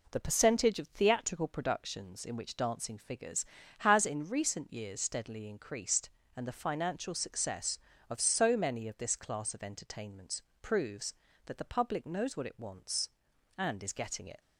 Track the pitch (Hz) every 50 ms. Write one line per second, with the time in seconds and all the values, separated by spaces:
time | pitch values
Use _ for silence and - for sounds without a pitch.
0 | _ - - - - - - - - 226 233 226 - 226 208 - 156 - - -
1 | 202 208 226 214 - - 185 170 160 151 - 165 - 131 117 - - - - 110
2 | 101 90 90 - - - 117 117 107 - - - 127 117 117 - - - 110 104
3 | - - 131 - - 80 - - - - - - - - - - - 214 208 214
4 | 208 - 143 147 147 170 240 294 311 - - 170 147 - - 117 110 101 98 -
5 | - - - 123 110 - 113 110 107 104 104 104 - - 147 120 95 - - -
6 | - - - _ _ _ _ 131 123 123 120 - - 165 147 151 170 180 165 -
7 | - 185 175 - - - - - - 147 101 85 - - - - - - - -
8 | - _ 120 - - - - - 226 226 247 226 180 143 123 117 110 110 107 -
9 | 120 113 - - - - 117 107 107 - - 107 - 101 101 - - _ - 113
10 | 107 104 98 95 92 - - - - _ _ _ - - 226 202 147 107 101 104
11 | - - - _ _ _ _ _ _ - - - - - - 240 247 - 214 160
12 | - 151 170 190 226 262 - - 127 110 - - 117 101 95 92 - - - -
13 | - - _ _ _ _ _ _ _ _ _ - 190 165 113 95 101 95 - -
14 | 117 - - - 95 92 - - _ _ _